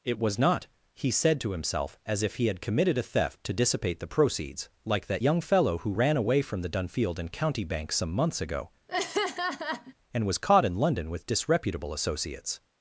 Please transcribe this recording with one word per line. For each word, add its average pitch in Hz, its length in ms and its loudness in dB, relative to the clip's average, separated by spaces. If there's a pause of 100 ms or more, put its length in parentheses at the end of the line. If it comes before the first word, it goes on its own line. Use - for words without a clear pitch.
It 120 160 -2
was 107 200 2
not 151 280 2 (260)
he - 180 0
said 156 300 2
to 107 100 -2
himself 80 540 -4
as 107 180 0
if 104 120 -2
he 117 120 2
had 98 140 -2
committed 139 360 2
a 117 60 0
theft - 420 0
to 104 80 -2
dissipate 101 460 0
the - 80 -8
proceeds, - 640 0 (140)
like 107 240 0
that 104 180 0
young 156 200 4
fellow 135 380 4
who 104 140 -2
ran 127 260 2
away 127 240 2
from 104 200 -4
the 87 80 -4
Dunfield 92 480 -2
and 85 140 -6
County 147 320 -2
Bank 80 280 -4
some 82 200 -2
months 131 300 0
ago, 78 280 -4 (1400)
and 113 120 0
was 95 120 0
caught 196 280 6
in 87 100 -2
London 104 340 0
with 85 160 -6
disreputable 101 680 -2
associates. - 680 -6 (200)